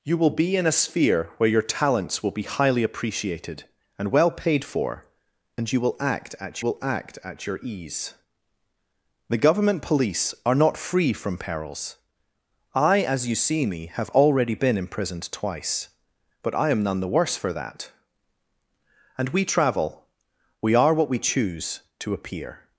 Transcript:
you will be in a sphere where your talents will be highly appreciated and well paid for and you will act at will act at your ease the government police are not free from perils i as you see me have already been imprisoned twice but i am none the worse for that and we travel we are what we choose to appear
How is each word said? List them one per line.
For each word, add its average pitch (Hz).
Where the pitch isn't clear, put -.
you 165
will 160
be 170
in 185
a 160
sphere 104
where 113
your 110
talents 117
will 101
be -
highly 131
appreciated 98
and 101
well 160
paid 156
for 64
and 117
you 131
will 120
act -
at 95
will 120
act 127
at 90
your 98
ease 92
the 117
government 180
police 131
are 123
not 147
free 175
from 98
perils 78
i 175
as 131
you 117
see 156
me 82
have 110
already 135
been 123
imprisoned 90
twice -
but 113
i 135
am 110
none 98
the 92
worse 147
for 95
that 67
and 131
we 180
travel 113
we 110
are 139
what 156
we 131
choose 92
to 104
appear 76